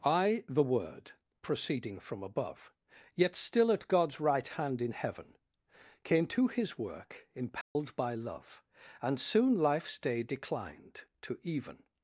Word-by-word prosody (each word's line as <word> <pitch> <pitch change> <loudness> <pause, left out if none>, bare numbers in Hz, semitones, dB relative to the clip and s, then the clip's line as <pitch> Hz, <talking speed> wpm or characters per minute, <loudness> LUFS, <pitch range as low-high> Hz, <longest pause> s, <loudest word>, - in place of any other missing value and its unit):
I 200 +5 +4
The 150 +2 +4
Word, 125 -3 -2 0.3
proceeding - - -2
from - - -9
above, - - -6 0.4
Yet 180 0 +3
still 230 -1 +4
at 210 - 0
God's 170 -7 +3
right 145 -4 +3
hand 140 -6 -3
in 120 -1 -1
heaven, - - -6 0.7
Came 165 0 +4
to 255 +1 +3
His 230 - -2
work - - -9
impelled 140 +4 -5
by 120 -1 -1
love, 115 +1 -9 0.4
And 135 -1 0
soon 240 - +5
life's 155 -3 +2
day 115 -1 0
declined - - -7 0.2
to - - -6
even. 145 -7 -6
150 Hz, 140 wpm, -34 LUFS, 130-185 Hz, 0.7 s, soon